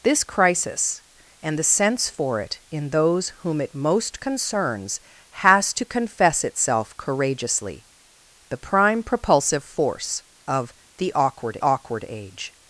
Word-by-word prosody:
This 285 +5 +4
crisis, 180 -3 +1 0.4
and 155 0 -3
the - - -2
sense 210 +9 +4
for 115 -6 -3
it - - -7
in 150 -2 -6
those 165 +4 +2
whom 160 -5 -3
it 145 - -7
most 160 +11 -1
concerns, 195 - -3 0.4
has 195 +1 +6
to 250 - -2
confess 210 -10 +1
itself 110 +1 -1
courageously 135 -3 -2 0.6
the - - -6
prime 210 +3 +2
propulsive 145 - +2
force - - -3 0.2
of 135 -1 -3 0.2
"The 185 -1 -3
Awkward 120 -4 -1
Awkward 120 -4 -1
Age." 100 -5 -11
155 Hz, 130 wpm, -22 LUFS, 135-200 Hz, 0.6 s, has